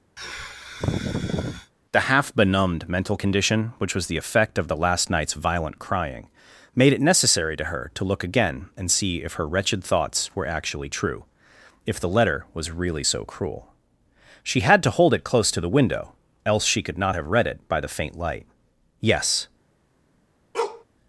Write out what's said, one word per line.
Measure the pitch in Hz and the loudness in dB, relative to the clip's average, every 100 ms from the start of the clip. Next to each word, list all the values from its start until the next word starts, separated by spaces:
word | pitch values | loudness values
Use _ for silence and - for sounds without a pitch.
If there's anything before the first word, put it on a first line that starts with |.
| _ - - - - - - - - - - - - - - - - _ _ | _ -16 -14 -12 -14 -16 -18 -6 -4 -2 -4 -4 -4 -4 -4 -10 -18 _ _
The | - | 2
half | - 135 139 | 4 2 2
benumbed | 113 98 98 95 82 85 | 2 4 4 2 -2 -2
mental | 90 95 | -4 -2
condition | 101 98 98 - 110 110 - | -2 0 2 2 0 -2 -4
which | 98 | -4
was | 95 85 | -4 -2
the | 80 | -4
effect | - 113 110 - | 0 2 2 0
of | 78 | -2
the | |
last | 78 87 87 - | 0 0 0 0
night's | 85 76 | 0 0
violent | 78 82 85 78 - | -2 -2 0 -4 -8
crying | - 98 78 60 - _ - - - | -4 -4 -4 -8 -16 _ -20 -20 -6
made | 120 135 | 4 6
it | 113 | 6
necessary | 147 185 127 - 80 | 4 4 4 2 0
to | 76 | -4
her | 78 76 67 | -6 -6 -10
to | - | -4
look | 95 98 | -2 -2
again | 90 123 95 65 - | 0 2 0 -2 -12
and | - 90 | -8 -2
see | - 98 85 | 0 0 -2
if | 82 | -6
her | - 78 | -6 -2
wretched | 90 98 104 | 0 0 -4
thoughts | - 90 76 - - | 0 0 0 -4 -4
were | 98 | -4
actually | 80 80 - 76 71 | -4 -4 -6 -8 -8
true, | - 92 60 - _ _ - - _ | -4 -4 -4 -14 _ _ -20 -20 _
if | - 101 | -6 -4
the | 90 | 0
letter | 101 104 71 - | 2 2 0 -6
was | 82 87 | -10 -8
really | 82 90 78 | -4 -2 -2
so | - 58 | -2 -4
cruel. | 52 - 90 - - _ _ _ _ _ - - | -8 -8 -8 -8 -16 _ _ _ _ _ -20 -14
She | - 127 | -2 0
had | 101 202 | 6 6
to | 151 | 4
hold | - 170 | 4 6
it | 107 | 4
close | - 123 101 | 2 2 2
to | - | 0
the | 87 | 2
window, | 127 113 62 - _ _ _ | 4 4 0 -8 _ _ _
else | - 107 | 0 2
she | - 113 | 2 0
could | - 85 | -2 -2
not | 95 | -2
have | 87 73 | -2 0
read | 113 80 | 2 0
it | - _ | -4 _
by | 80 | -2
the | 73 | -2
faint | - 76 80 | -6 -6 -4
light. | 85 64 - _ _ _ _ _ | -6 -6 -12 _ _ _ _ _
Yes! | 110 85 - - - _ _ _ _ _ _ _ _ _ _ - 466 - _ _ | 2 2 2 -4 -6 _ _ _ _ _ _ _ _ _ _ -6 -6 -8 _ _